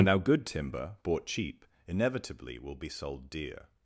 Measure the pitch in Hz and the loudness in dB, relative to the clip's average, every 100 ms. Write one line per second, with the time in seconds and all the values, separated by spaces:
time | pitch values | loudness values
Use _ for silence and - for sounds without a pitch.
0 | 98 95 92 147 120 82 69 65 76 104 | 8 6 6 4 2 -6 -4 -4 -6 -4
1 | - 80 - - 85 - - _ - 90 | 0 0 0 -4 -4 -8 -20 _ -4 0
2 | 123 127 - 62 62 60 67 67 76 - | 2 0 -6 -12 -12 -10 -10 -8 -8 -6
3 | 73 69 65 78 71 - - _ | -6 -8 -8 -8 -8 -10 -16 _